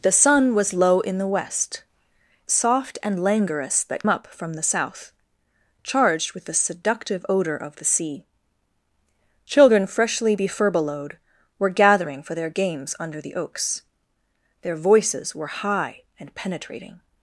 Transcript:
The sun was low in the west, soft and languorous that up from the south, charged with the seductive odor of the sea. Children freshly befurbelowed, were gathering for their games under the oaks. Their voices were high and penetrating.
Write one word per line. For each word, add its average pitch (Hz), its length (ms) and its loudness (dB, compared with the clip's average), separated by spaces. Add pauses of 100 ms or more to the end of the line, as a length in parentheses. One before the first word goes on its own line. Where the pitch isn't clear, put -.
The 185 100 2
sun 262 440 4
was 202 180 0
low 180 280 4
in 185 180 -4
the 196 80 -4
west, - 560 -4 (680)
soft 254 500 0
and 196 200 -2
languorous 180 600 0
that - 260 -6
up 196 200 0
from 165 260 -12
the 156 100 -8
south, - 480 -4 (720)
charged 196 500 0
with - 120 -16
the 160 80 -10
seductive 185 760 -2
odor 180 300 0
of 147 180 -12
the - 100 -18
sea. 151 400 -4 (1200)
Children 220 400 6
freshly 226 520 0
befurbelowed, 156 800 -2 (420)
were 196 100 2
gathering 180 540 4
for 165 120 -8
their 165 140 -6
games 160 500 -4
under 156 220 -8
the - 140 -12
oaks. - 480 -6 (800)
Their 170 140 -4
voices 175 580 2
were 151 280 -10
high 190 400 -2 (180)
and - 160 -18
penetrating. - 640 -10 (220)